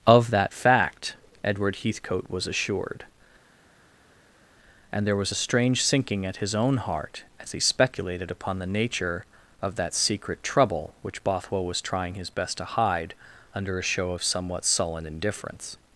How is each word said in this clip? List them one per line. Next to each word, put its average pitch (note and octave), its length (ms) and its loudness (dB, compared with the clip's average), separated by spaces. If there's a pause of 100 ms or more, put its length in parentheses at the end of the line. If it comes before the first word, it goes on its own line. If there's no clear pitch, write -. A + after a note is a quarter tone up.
Of A#2+ 240 10
that G2 240 2
fact - 580 2 (300)
Edward G2+ 400 0
Heathcote F#2 440 -2
was F#2 200 -4
assured; - 560 -4 (1900)
and G#2 140 0
there G#2 80 4
was G2 160 0
a - 60 -4
strange B2 480 2
sinking A2 420 2
at F#2+ 120 -6
his G#2 180 -2
own B2+ 220 2
heart - 440 -4 (220)
as - 80 -12
he D#2+ 80 -8
speculated F2+ 720 0
upon F#2+ 280 -4
the F#2 140 -4
nature G2+ 520 -2 (360)
of G2 140 -4
that F2 200 -4
secret - 500 -2
trouble G2 580 2
which - 220 -10
Bothwell F#2+ 420 -2
was F2+ 160 -4
trying F2+ 320 -4
his F#2 160 -10
best - 300 -6
to E2+ 60 -6
hide F2 500 0 (400)
under G2 240 -2
a F2+ 100 -4
show F2+ 220 -2
of F2 120 -4
somewhat F2+ 400 -4
sullen E2 440 0
indifference. - 680 -6 (180)